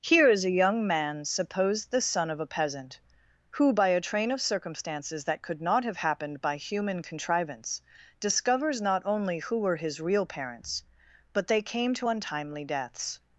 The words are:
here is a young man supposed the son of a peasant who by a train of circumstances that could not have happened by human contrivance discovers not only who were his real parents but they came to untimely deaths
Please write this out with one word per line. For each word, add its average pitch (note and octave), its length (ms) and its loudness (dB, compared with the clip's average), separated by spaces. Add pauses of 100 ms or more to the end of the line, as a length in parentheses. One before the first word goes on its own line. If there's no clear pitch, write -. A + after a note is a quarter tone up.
here D#4+ 280 8
is G3 140 4
a F#3+ 40 2
young F#3+ 380 4
man D3+ 380 0
supposed F#3+ 640 0
the B3+ 100 2
son E3+ 300 0
of D3+ 80 -4
a D#3+ 80 -4
peasant C#3 520 -4 (520)
who C#4+ 200 4
by G3 180 4
a F3+ 120 4
train G#3+ 300 -2
of C4+ 100 -2
circumstances D#3 840 -4
that D#3 180 -2
could D#3 180 -6
not G3 220 2
have A3 140 -4
happened D3 440 -2
by D3 160 -2
human G3 460 -4
contrivance D#3+ 800 -4 (360)
discovers B3+ 640 0
not F#3+ 240 2
only G3+ 320 0
who A3+ 220 -2
were F#3+ 160 2
his D#3 260 -4
real F#3+ 240 2
parents B2 580 -8 (500)
but G3 140 0
they A3 140 4
came A#3+ 320 -2
to A#3+ 160 -2
untimely D3+ 560 -4
deaths C#3 560 -4 (180)